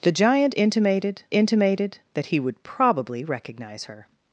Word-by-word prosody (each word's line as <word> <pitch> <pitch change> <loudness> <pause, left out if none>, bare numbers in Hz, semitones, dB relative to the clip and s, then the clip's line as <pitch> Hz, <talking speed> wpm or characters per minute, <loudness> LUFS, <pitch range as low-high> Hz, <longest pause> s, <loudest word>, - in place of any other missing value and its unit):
The 175 - +3
giant 255 - +3
intimated 200 -2 +1
intimated 205 -2 +2
that 150 -1 -5
he 160 - 0
would 130 -2 -5
probably 130 - -1
recognize 120 -6 -9
her. 105 -1 -19
195 Hz, 140 wpm, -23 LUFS, 130-210 Hz, -, The